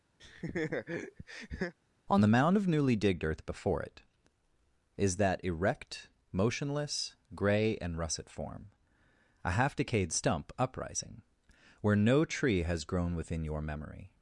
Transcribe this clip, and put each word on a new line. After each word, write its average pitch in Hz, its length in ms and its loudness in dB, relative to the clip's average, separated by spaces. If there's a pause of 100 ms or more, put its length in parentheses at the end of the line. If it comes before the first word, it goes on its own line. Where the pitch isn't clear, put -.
(2000)
On 196 100 6
the 147 60 6
mound 139 300 4
of 202 100 0
newly 143 300 2
digged 95 260 2
earth 80 220 -4
before - 380 -2
it, - 180 -14 (960)
is 95 200 2
that 95 280 2
erect, 92 640 -4 (240)
motionless, 143 840 -2 (200)
gray 104 420 2
and 85 220 -6
russet - 320 -6
form - 400 -10 (760)
a 87 60 0
half 123 240 2
decayed 101 360 0
stump 82 460 -2
uprising - 640 -6 (600)
where 104 140 4
no 120 300 6
tree 101 380 2
has 82 220 -2
grown 87 280 -2
within 82 300 -4
your 76 180 -4
memory? 76 600 -10